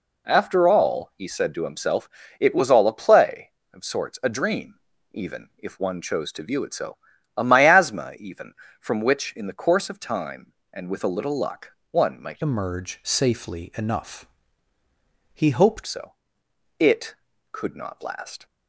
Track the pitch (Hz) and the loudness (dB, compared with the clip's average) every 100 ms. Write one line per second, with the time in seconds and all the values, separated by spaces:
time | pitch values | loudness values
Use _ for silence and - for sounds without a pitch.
0 | _ _ - 160 208 185 175 202 76 - | _ _ 2 2 4 4 6 4 2 -2
1 | - _ 95 - 87 76 76 78 80 92 | -8 _ -12 -4 -4 -2 -8 -6 -4 -4
2 | - - - - 131 - 123 123 101 - | -4 -20 -20 0 0 2 4 6 4 0
3 | - 214 - - - _ _ 95 - 104 | 6 8 8 -2 -20 _ _ -16 -8 -6
4 | 78 - 131 117 190 160 - _ _ _ | -6 -4 -4 -2 -4 -4 -8 _ _ _
5 | _ - 87 62 57 _ 98 - 95 90 | _ -10 -8 -10 -18 _ -14 -6 -6 -6
6 | - 87 76 - 80 135 - - - - | -6 -6 -6 -12 -8 -6 -6 -10 -12 -14
7 | _ _ _ - 123 127 147 185 151 101 | _ _ _ -6 4 6 8 6 4 -6
8 | 67 - 104 - 58 _ - _ - 110 | -12 -14 -16 -16 -18 _ -20 _ -4 -2
9 | 113 139 - - 101 - - 185 - 202 | 2 0 -2 -10 -12 -4 0 0 -2 -14
10 | - 110 76 65 62 _ _ - 90 95 | -6 -6 -6 -12 -20 _ _ -14 -8 -4
11 | 101 90 139 143 90 - - _ _ 165 | -2 -4 -4 -4 -4 -8 -20 _ _ 0
12 | 110 64 143 - 156 113 92 90 95 - | 0 -2 -14 -6 -4 -2 -4 -6 -10 -14
13 | - - 131 117 - 85 85 - 110 110 | -6 0 0 0 -6 -12 -10 -6 -4 -4
14 | - - - _ _ _ _ _ _ _ | -6 -20 -20 _ _ _ _ _ _ _
15 | _ _ _ _ 151 120 208 220 - - | _ _ _ _ 0 4 2 2 -12 -12
16 | - _ _ _ _ _ _ _ 151 - | -14 _ _ _ _ _ _ _ 2 2
17 | - - _ _ _ - 95 - 62 - | -4 -18 _ _ _ -10 -10 -10 -16 -12
18 | - - - - - _ | -12 -12 -16 -18 -20 _